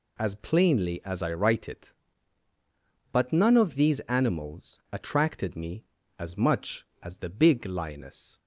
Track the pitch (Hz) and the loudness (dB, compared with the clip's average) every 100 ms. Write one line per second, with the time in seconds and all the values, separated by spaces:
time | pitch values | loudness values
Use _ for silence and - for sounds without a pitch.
0 | _ - 110 98 - 165 185 123 87 87 | _ -4 -4 -4 -2 2 4 2 0 -4
1 | 98 92 85 82 107 117 - - - _ | -6 -4 -4 0 0 0 -4 -14 -18 _
2 | _ _ _ _ _ _ _ _ _ _ | _ _ _ _ _ _ _ _ _ _
3 | _ 123 127 160 214 240 196 135 151 147 | _ -2 2 2 6 6 4 2 2 2
4 | - 123 123 82 76 82 - - _ 98 | 0 0 2 0 -6 -10 -14 -18 _ -10
5 | - 143 156 - 92 87 82 104 _ _ | -2 0 0 -2 -6 -4 -6 -8 _ _
6 | _ - 87 90 127 123 - - _ _ | _ -10 -8 0 2 2 -2 -14 _ _
7 | - - 90 101 165 127 95 92 80 73 | -14 -8 -10 4 4 4 -2 -4 -6 -10
8 | 67 - - - | -14 -14 -14 -16